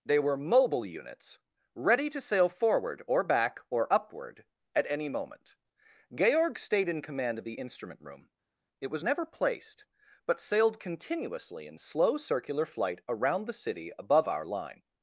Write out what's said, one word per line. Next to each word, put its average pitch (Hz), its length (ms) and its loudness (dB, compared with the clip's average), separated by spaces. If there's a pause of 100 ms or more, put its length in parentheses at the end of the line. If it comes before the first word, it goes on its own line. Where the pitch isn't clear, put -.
They 147 140 4
were 143 180 2
mobile 151 480 4
units, 71 520 -12 (380)
ready 233 340 2
to 294 120 -6
sail 185 280 4
forward 120 560 0
or 151 180 2
back 127 360 2 (100)
or 117 240 2
upward - 520 -4 (300)
at 143 140 2
any 147 200 -2
moment. - 460 -8 (580)
Georg 254 440 2
stayed 196 320 0
in 160 120 -2
command 131 360 -2
of 101 80 -10
the 113 120 -8
instrument 110 480 -10
room. 71 280 -16 (520)
It 135 100 -6
was 151 140 -4
never 285 240 -2
placed, - 600 -4 (400)
but - 140 0
sailed 220 400 2
continuously 123 880 -6
in 80 100 -16
slow 202 400 2
circular 143 480 -2
flight 92 420 -4
around 135 380 0
the 220 80 -8
city 85 440 -6
above 139 300 4
our 80 180 -2
line. 85 380 -8 (180)